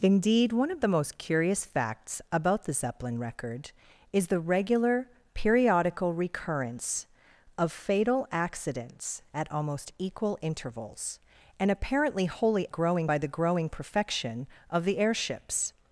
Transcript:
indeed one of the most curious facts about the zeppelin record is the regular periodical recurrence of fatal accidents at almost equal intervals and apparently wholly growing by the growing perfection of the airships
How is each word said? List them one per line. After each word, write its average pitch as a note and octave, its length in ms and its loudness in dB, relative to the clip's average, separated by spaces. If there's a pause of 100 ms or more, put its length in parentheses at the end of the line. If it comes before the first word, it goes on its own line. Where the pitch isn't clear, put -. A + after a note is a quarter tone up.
indeed G#3 480 6
one B3+ 200 2
of E4+ 100 -4
the A3+ 60 2
most E3 320 2
curious E3 440 2
facts - 680 -4
about F3+ 320 2
the D#3 100 -4
zeppelin A#2+ 460 -4
record A#2+ 500 -8 (420)
is G3 160 2
the F#3 120 2
regular A#3 680 2 (300)
periodical F#3 800 4
recurrence C#3+ 880 -4 (500)
of E3 160 0
fatal A3 600 0
accidents D#3 920 -6 (100)
at D3+ 200 -4
almost D3 480 -4
equal F#3+ 420 -4
intervals A#2+ 760 -8 (400)
and G3 100 2
apparently B3+ 560 0
wholly A3 420 0
growing E3 400 0
by D3+ 120 2
the D3 100 -2
growing E3+ 400 0
perfection C3 800 -4 (220)
of E3+ 160 0
the F#3+ 140 0
airships - 760 -2 (180)